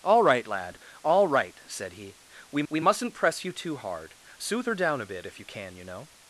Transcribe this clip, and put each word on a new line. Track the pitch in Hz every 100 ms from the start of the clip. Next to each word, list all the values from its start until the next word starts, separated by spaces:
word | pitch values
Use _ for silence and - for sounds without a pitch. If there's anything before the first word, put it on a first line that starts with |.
"All | 180 233
right, | 180 123 110
lad, | 98 90 - - -
all | 151 180 196
right," | 135 92 - -
said | - 95
he. | 90 98 - _ - -
"We | 143 147
we | 156
mustn't | 165 214 240
press | - 175 -
you | 185
too | - 175 139
hard. | 101 82 80 - - -
Soothe | - 226 247
her | 202
down | 170 143
a | 101
bit, | 92 90
if | -
you |
can, | 101 - 95 90
you |
know. | 90 92 147 -